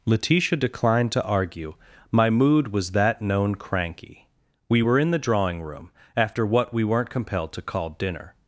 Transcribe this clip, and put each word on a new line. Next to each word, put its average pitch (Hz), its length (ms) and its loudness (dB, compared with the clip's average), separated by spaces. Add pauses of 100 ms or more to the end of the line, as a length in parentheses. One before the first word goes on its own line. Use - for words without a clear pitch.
Letitia 156 520 2
declined 120 540 0
to 123 120 -2
argue. 90 520 -4 (360)
My 113 180 4
mood 135 440 2
was 92 180 -2
that 104 300 2
known 101 340 0
cranky. - 720 -6 (400)
We 117 140 4
were 117 200 4
in 160 120 2
the 170 80 -2
drawing 98 420 0
room, 78 300 -14 (240)
after 113 300 0
what 117 280 0
we 113 120 0
weren't 117 240 0
compelled 98 440 -4
to - 80 -10
call 82 300 -6
dinner. 82 440 -6 (120)